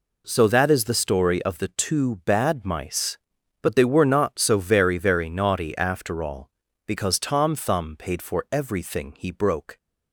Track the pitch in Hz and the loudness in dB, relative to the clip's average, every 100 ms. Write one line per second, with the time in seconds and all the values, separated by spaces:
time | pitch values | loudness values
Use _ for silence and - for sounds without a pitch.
0 | _ _ - - 110 120 147 143 - 110 | _ _ -6 2 4 4 4 2 2 -4
1 | - 98 90 90 95 92 95 - - 156 | 0 2 2 2 -2 -6 -8 -6 -2 -2
2 | 127 101 - 104 139 147 95 80 67 - | -2 -2 0 0 0 -2 -4 -6 -4 -6
3 | - - _ _ _ _ 165 - 123 147 | -6 -10 _ _ _ _ 0 4 4 4
4 | 143 139 143 - - 107 92 107 90 90 | 4 2 0 -2 0 0 4 4 4 2
5 | 95 87 82 87 101 92 80 - 92 92 | 0 0 -2 0 0 0 -4 -2 -2 -4
6 | - 82 78 67 69 _ _ _ - 104 | -6 -6 -6 -8 -14 _ _ _ -8 -4
7 | 101 - - 143 156 151 - 92 80 78 | -2 -2 0 0 0 -2 -2 -2 -2 -10
8 | - 87 - 87 - 139 139 98 - 87 | -6 -6 -4 -6 -2 -6 -4 -6 -4 -8
9 | 69 - 92 82 101 78 - - _ _ | -8 -10 -10 -2 -2 -2 -6 -20 _ _
10 | _ | _